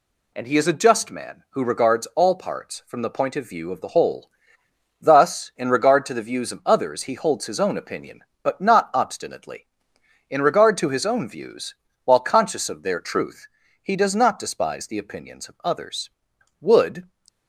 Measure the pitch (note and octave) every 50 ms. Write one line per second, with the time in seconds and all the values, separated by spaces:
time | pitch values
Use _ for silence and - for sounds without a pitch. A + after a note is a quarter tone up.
0 | _ _ _ _ _ _ _ - A2+ A#2+ C#3+ D3+ D3+ F3 E3 F3 G3+ A3+ G#3+ G#3+
1 | - - - D#2+ C2+ B1 - _ _ _ _ C3+ C3 A#2+ A2+ - A#2+ A2+ A2+ A2+
2 | - - _ D#3 F3 F#3 F3+ F3+ - - C#2+ B1+ - _ - - _ _ - B2
3 | A2+ G#2+ - - C3+ C3+ - D3 B2+ A2 F#2+ E2+ D#2+ F2 F#2 - - G2 - E3+
4 | C#3+ F#2 C#2 B1+ - _ _ _ _ _ _ _ _ _ _ _ _ _ _ _
5 | - D#3 D#3 C#3+ E3 F3+ - - - - _ - B2+ B2+ B2 A#2+ C3 C3+ C#3 C#3
6 | C3+ - C3 A#2 G#2+ A2+ B2+ B2+ A#2+ G#2 G#2+ E2 _ E3+ G#3+ F#3 G#2 D#2 D2+ F2
7 | - - C3 - - E3 C3+ G#2+ - - G#2+ - F#3+ G3+ C3 F2 - - G2+ D#2
8 | C#2+ C#2 - _ _ _ _ _ _ C#3+ - _ F3 A3 A#3 G3+ - - - C3
9 | A2+ - - - - D2 C2 - _ C2+ B1 - _ _ _ _ _ _ _ _
10 | _ _ _ _ _ _ C3+ C#3 C#3 D3 C#3 G3+ A3 A3 G3 - - C#3+ C3+ C3
11 | - G3+ A#3+ A#3+ C#3+ G2+ - D2+ C2 B1 G#1+ - - - - _ _ _ _ _
12 | _ - B2+ B2 - - - A3 G#3+ - - G#2 - - F2+ D#2 D2+ F#2+ F2+ E2
13 | _ - - G2 - C2 - - - _ _ _ _ _ _ _ _ - G3 F3+
14 | G3+ G3 F#3+ G#3+ B3 A3+ - - A2 - - - - D#2 D2 C#2+ - - G#2+ G#2
15 | G2+ G2+ - F2 E2+ B1+ B1+ C2+ - - _ _ - F3 D#3 - - - - -
16 | - - _ _ _ _ _ _ _ _ _ _ C#3+ F3 A#3 D#3+ F2 - C3 F#3
17 | F3+ _ _ _ _ _ _ _ _